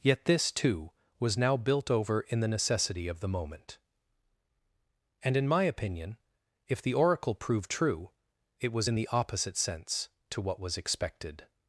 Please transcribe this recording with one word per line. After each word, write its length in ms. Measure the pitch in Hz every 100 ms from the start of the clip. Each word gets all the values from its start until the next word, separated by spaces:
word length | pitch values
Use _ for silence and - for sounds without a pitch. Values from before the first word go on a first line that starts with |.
Yet 240 | 135 131
this 260 | - 170 -
too 400 | - 139 85 80 _ _ _
was 180 | 117 107
now 200 | 127 135
built 340 | 113 143 -
over 300 | 117 107 110
in 180 | - 117
the 80 | 110
necessity 600 | 107 - 113 - 90 85
of 120 | 85
the 80 | 98
moment. 500 | 92 76 78 - - _ _ _ _ _ _ _ _ _ _ _ _ _ _
And 140 | 131 131
in 100 | 139
my 160 | 165
opinion, 540 | 190 - 104 85 85 113 _ _ _ _ -
if 140 | 127
the 120 | 127
oracle 420 | 123 170 175 -
proved 340 | 107 - 113 -
true, 400 | - 160 82 92 _ _ _ _ _
it 140 | 123
was 160 | 113 107
in 100 |
the 140 | 113 113
opposite 460 | 120 117 98 98 -
sense 520 | - 82 - - - _ _
to 100 | -
what 200 | 95 92
was 180 | 92 90
expected. 680 | - - 95 _ 80 76 - _